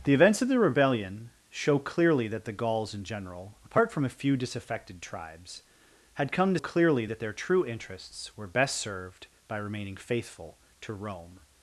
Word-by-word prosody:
The 140 - +5
events 205 - +7
of 255 - +2
the 265 -1 +3
rebellion 115 - +2 0.2
show 150 -1 +2
clearly 145 -3 +2
that 110 0 -7
the 115 - -6
Gauls 110 -1 -3
in 100 - -9
general, 95 -1 -11
apart 230 +1 +3
from 155 - -2
a 125 -2 -4
few 140 0 +2
disaffected 115 -6 -7
tribes, 80 +1 -13 0.5
had 145 -2 -2
come 185 0 +3
to - - +1
clearly 160 -6 +3
that 110 0 -8
their 110 -2 -6
true 185 0 +1
interests 110 -5 -10
were 105 -1 -13
best 135 +8 +2
served 90 -4 -8 0.2
by 110 - -6
remaining 105 -2 -8
faithful 120 +3 -7 0.2
to 110 - -10
Rome. 95 -4 -12
115 Hz, 175 wpm, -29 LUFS, 100-140 Hz, 0.5 s, events